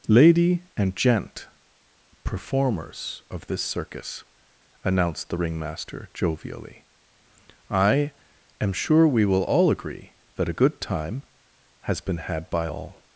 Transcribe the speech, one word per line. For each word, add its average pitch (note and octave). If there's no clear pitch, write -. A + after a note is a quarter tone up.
"Lady E3+
and F#2+
gent A2
performers -
of F2
this F#2
circus," -
announced F2+
the F2+
ringmaster E2
jovially, -
"I A#2
am G2+
sure D#3+
we A#2
will F#2+
all D3+
agree -
that E2+
a E2+
good -
time F2
has -
been F2
had E2
by E2
all. D#2+